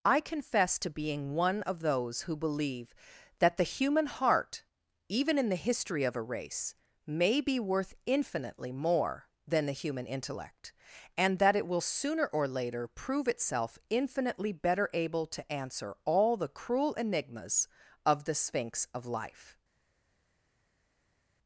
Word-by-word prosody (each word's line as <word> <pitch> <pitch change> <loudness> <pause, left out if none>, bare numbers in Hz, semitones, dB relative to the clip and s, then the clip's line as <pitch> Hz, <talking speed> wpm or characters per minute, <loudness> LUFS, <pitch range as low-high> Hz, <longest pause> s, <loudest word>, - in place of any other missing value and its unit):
I 280 - +7
confess 255 - +2
to 180 - -2
being 150 -2 -4
one 185 +5 +2
of 185 -3 -4
those 125 -6 0
who 170 -2 -3
believe 145 -6 -3 0.4
that 170 0 +5
the 180 - +5
human 285 - +2
heart, - - +2 0.5
even 285 +8 +2
in 260 -5 +3
the 185 - +2
history 180 - 0
of 125 -1 0
a 120 - -2
race, 120 +2 -4 0.3
may 175 - +3
be 270 -3 +1
worth 195 -3 -1
infinitely 240 - -1
more 160 +5 0 0.2
than 155 -3 +2
the 140 - -1
human 135 -3 -5
intellect, 130 -1 -8 0.4
and 190 +2 +4
that 200 +1 +7
it 205 - +1
will 175 -1 0
sooner 295 - +1
or 150 - 0
later 120 -2 -4
prove 265 - -3
itself 120 - 0
infinitely 245 -4 0
better 180 +4 +1
able 165 -1 0
to 155 - -9
answer 130 -8 -5
all 210 +9 +5
the - - -3
cruel 275 +5 0
enigmas 160 - +1 0.4
of 150 -1 +4
the 160 0 -2
Sphinx 115 -5 0
of 125 0 -7
Life. 120 -1 -8
170 Hz, 145 wpm, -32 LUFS, 140-230 Hz, 0.5 s, I